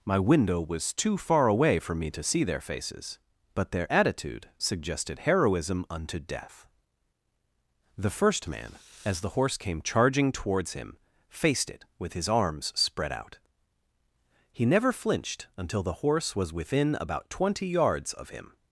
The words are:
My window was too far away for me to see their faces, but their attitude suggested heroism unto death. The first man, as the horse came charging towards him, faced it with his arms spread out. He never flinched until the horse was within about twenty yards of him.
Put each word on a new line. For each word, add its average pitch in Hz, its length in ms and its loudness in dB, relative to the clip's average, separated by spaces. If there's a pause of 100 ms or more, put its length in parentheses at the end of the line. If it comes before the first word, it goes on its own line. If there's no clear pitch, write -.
My 95 140 2
window 95 420 6
was 82 340 -4
too 214 220 0
far 156 320 4
away 110 300 6
for 85 160 -2
me 82 180 -2
to 78 120 -8
see 170 200 0
their 80 180 -2
faces, - 580 -10 (340)
but - 180 0
their 87 160 0
attitude 107 680 0
suggested 80 640 -4
heroism 95 720 2
unto 82 300 -6
death. - 480 -12 (1300)
The 101 140 0
first - 360 2
man, 57 280 -10 (300)
as 95 180 -2
the 104 80 -2
horse 131 260 0
came 80 260 -4
charging 135 480 4
towards 95 440 -2
him, - 240 -12 (300)
faced - 400 0
it - 160 -16 (140)
with 87 140 -6
his 87 160 -4
arms 90 480 2
spread - 340 0
out. 58 280 -10 (1120)
He 120 120 -2
never 214 280 4
flinched - 640 -4
until 92 260 -4
the 85 180 -4
horse 151 360 0
was 90 160 0
within 131 480 0
about - 300 -6
twenty 196 360 -2
yards 139 460 0
of - 180 -12
him. - 240 -14 (180)